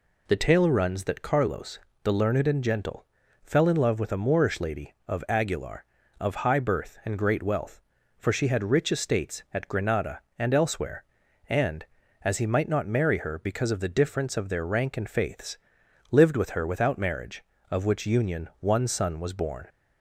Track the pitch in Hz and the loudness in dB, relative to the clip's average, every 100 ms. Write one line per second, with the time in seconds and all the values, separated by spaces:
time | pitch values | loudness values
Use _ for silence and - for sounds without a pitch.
0 | _ _ _ 101 - 170 175 117 92 95 | _ _ _ 0 4 4 6 4 2 -2
1 | - - - 147 110 69 - - _ _ | -6 -6 -2 0 0 -4 -12 -16 _ _
2 | 104 101 107 131 143 143 120 110 - - | 0 2 2 2 2 0 0 -2 -4 -10
3 | _ _ _ _ - 147 170 160 120 110 | _ _ _ _ 0 4 4 4 2 2
4 | 107 98 110 165 127 - 82 73 73 _ | -2 0 2 2 2 0 -6 -6 -12 _
5 | - 95 - 110 110 82 64 53 _ _ | -8 -6 -2 0 0 -4 -6 -14 _ _
6 | _ _ 101 - 123 139 120 85 - - | _ _ -4 0 0 2 2 -2 -4 -12
7 | 110 101 104 107 98 98 - - _ _ | -8 -2 0 0 0 -4 -4 -16 _ _
8 | _ _ - - - 120 101 147 - 160 | _ _ -2 0 0 0 2 2 2 -4
9 | - 107 71 - - 95 - 101 101 113 | 0 -2 -2 -12 -8 -8 -4 -2 0 0
10 | - 69 _ - 120 135 160 - - - | -2 -10 _ -4 0 2 2 -2 -6 -6
11 | _ _ _ _ _ 135 110 78 - _ | _ _ _ _ _ 0 0 -4 -14 _
12 | _ _ 98 98 110 120 156 151 92 117 | _ _ -4 0 2 2 2 -2 0 0
13 | 160 107 80 80 98 - 120 101 92 107 | 0 -2 -4 -6 -6 -2 -2 0 0 2
14 | 139 - 135 - 98 87 85 107 131 - | 0 0 -4 -4 -4 -4 -2 -2 -2 -6
15 | 104 - 80 - - - _ _ _ _ | -4 -2 -2 -6 -14 -14 _ _ _ _
16 | _ 131 160 139 90 87 82 90 120 - | _ 6 6 6 -2 -2 -4 0 0 0
17 | 95 69 60 - _ _ _ 92 101 104 | -2 -4 -8 -16 _ _ _ -2 0 0
18 | 104 120 107 82 82 _ 95 110 123 - | 2 2 2 -4 -8 _ 0 2 0 0
19 | 90 80 90 92 80 64 - _ _ _ | -2 -2 -6 -4 -4 -6 -16 _ _ _